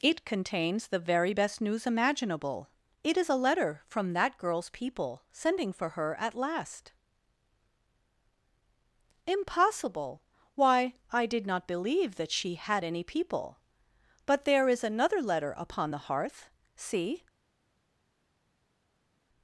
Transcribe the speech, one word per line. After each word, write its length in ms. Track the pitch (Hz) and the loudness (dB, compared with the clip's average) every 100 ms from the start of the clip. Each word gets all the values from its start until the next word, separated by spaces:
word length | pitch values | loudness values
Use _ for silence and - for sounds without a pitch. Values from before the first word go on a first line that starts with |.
It 240 | 277 330 | 2 0
contains 600 | - 202 185 185 165 208 - | -2 -4 -2 -2 0 -2 -2
the 120 | 185 | -2
very 340 | 170 175 175 | 2 4 4
best 300 | 202 202 - | 2 0 0
news 240 | 208 226 | -2 -2
imaginable. 840 | 247 226 247 294 220 160 143 113 - _ _ _ | 0 2 2 0 -4 -4 -4 -6 -10 _ _ _
It 140 | 294 330 | 0 2
is 120 | 339 | 2
a 140 | 262 | 2
letter 380 | 254 339 190 151 | 2 2 0 -2
from 280 | _ 226 190 | _ -4 0
that 240 | 175 240 - | 2 0 0
girl's 320 | 175 170 - | -2 -2 -4
people 540 | - 247 233 139 127 _ | -8 -8 -4 -6 -6 _
sending 420 | - 320 359 220 | -4 -2 0 -2
for 160 | - 165 | -4 -6
her 260 | 170 156 156 | -2 -4 -2
at 180 | 220 226 | -6 -4
last." 540 | 269 320 147 - - _ _ _ _ _ _ _ _ _ _ _ _ _ _ _ _ _ _ _ _ _ _ _ - | -4 -4 -8 -14 -20 _ _ _ _ _ _ _ _ _ _ _ _ _ _ _ _ _ _ _ _ _ _ _ -2
"Impossible! 920 | 392 381 339 392 - 240 165 139 139 _ _ _ | -2 0 4 2 2 -6 -4 -8 -10 _ _ _
Why, 380 | - 269 254 254 - _ | 4 6 6 2 -4 _
I 160 | 240 233 | 0 2
did 180 | 233 | 0
not 220 | 196 180 - | 0 -2 -2
believe 480 | 175 196 339 311 | -2 0 2 0
that 160 | 185 160 | -2 -4
she 240 | - 185 | -2 -4
had 300 | 170 - 208 | -6 -2 -2
any 200 | 170 170 | 0 -4
people. 540 | 170 302 349 143 - - _ _ _ _ _ _ - | -4 -4 -2 -4 -6 -14 _ _ _ _ _ _ 0
But 180 | 277 | 2
there 240 | 285 277 262 | 4 4 4
is 140 | 247 | 2
another 360 | 226 220 302 415 | 0 0 2 2
letter 360 | 226 165 143 - | 2 0 0 -6
upon 360 | 170 - 151 | -8 -4 -4
the 200 | 147 - | -4 -4
hearth. 380 | 139 202 - - _ _ - | -2 -2 -8 -20 _ _ -16
See! 480 | - 202 175 339 _ _ _ _ _ _ _ _ _ _ _ _ _ _ _ _ _ _ _ _ _ _ | -4 -2 -2 -6 _ _ _ _ _ _ _ _ _ _ _ _ _ _ _ _ _ _ _ _ _ _